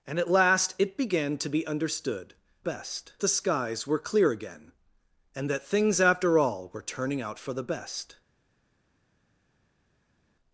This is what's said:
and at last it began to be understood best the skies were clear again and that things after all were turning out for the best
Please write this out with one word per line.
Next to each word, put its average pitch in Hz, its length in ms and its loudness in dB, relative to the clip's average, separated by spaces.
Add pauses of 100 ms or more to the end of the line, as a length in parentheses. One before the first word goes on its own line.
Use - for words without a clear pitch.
and 147 100 -4
at 170 140 0
last 185 460 4
it 196 200 0
began 156 420 0
to 151 100 -4
be 156 180 0
understood 147 680 -4 (260)
best - 580 -8
the 196 80 0
skies 127 600 -2
were 151 120 0
clear 190 320 4
again 98 400 -10 (600)
and 139 160 -4
that 139 140 -4
things 208 360 2
after 180 380 4
all 101 360 2
were 107 80 -10
turning 135 400 -6
out 107 160 -8
for 131 160 -8
the 127 100 -6
best - 520 -10 (2500)